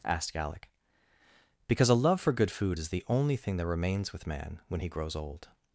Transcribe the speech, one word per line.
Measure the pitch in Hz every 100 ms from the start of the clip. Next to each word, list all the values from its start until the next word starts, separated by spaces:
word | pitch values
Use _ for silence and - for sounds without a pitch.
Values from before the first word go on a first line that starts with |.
asked | - 82 -
Alec. | 80 76 78 - _ _ _ _ _ _ _ _ _ -
'Because | 117 123
a |
love | 120 147 185
for | -
good | 120 104
food | - 98 82
is | 78
the | 92 -
only | 123 143
thing | 135 - 92
that | 85
remains | 85 90 98 101
with | - -
man | 73 73 78 _
when | 87
he | 90
grows | 80 78 80
old. | 76 73 - _ _